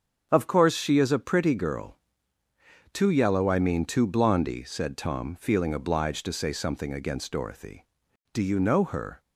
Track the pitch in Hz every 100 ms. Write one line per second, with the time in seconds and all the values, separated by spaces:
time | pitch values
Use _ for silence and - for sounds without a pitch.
0 | _ _ _ 160 - 185 165 - - 143
1 | 131 139 - 180 165 123 85 62 50 -
2 | _ _ _ _ _ _ _ - _ -
3 | 196 147 110 95 95 92 92 85 82 131
4 | 113 117 117 92 69 62 64 - 78 67
5 | 85 65 64 90 - 101 85 73 69 80
6 | 78 73 92 - 80 71 87 69 73 69
7 | 67 67 - 78 57 53 52 50 _ _
8 | _ _ _ 117 95 101 95 165 196 71
9 | 52 - _